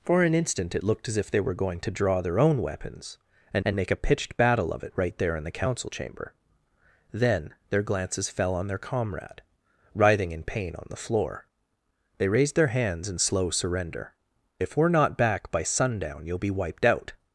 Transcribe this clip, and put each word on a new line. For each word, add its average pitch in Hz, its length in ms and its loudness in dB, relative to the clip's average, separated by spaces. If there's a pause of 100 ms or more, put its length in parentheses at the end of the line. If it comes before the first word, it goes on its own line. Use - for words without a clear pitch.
For 180 200 4
an 165 100 4
instant 123 420 0
it 85 80 0
looked 107 240 0
as 110 100 -2
if 101 120 -2
they 107 100 2
were 95 140 0
going 90 280 -4
to 113 100 -4
draw 95 300 2
their 90 180 0
own 147 220 4
weapons - 560 -8 (360)
and 98 120 0
and 98 120 0
make 95 160 0
a 95 40 4
pitched - 420 0
battle 120 340 4
of 65 120 -6
it - 120 -10
right 90 220 0
there 85 180 0
in 78 80 -6
the 80 80 -8
Council - 380 -4
chamber. - 440 -10 (800)
Then 101 420 0 (160)
their 101 140 2
glances 92 460 -2
fell 92 240 0
on 90 140 -2
their 98 120 -4
comrade, - 640 -6 (540)
writhing 104 360 6
in 82 120 -8
pain 90 320 -6
on - 140 -14
the - 60 -8
floor. 98 500 -4 (720)
They 98 120 2
raised 135 260 2
their 160 120 6
hands 104 400 -2
in 87 120 -6
slow 95 300 0
surrender. 87 640 -4 (460)
"If - 160 -2
we're 160 140 4
not 156 280 4
back 110 340 0
by 82 120 0
sundown, 82 600 -2
you'll 87 140 -4
be 101 120 -2
wiped 95 340 -2
out!" 113 280 2 (220)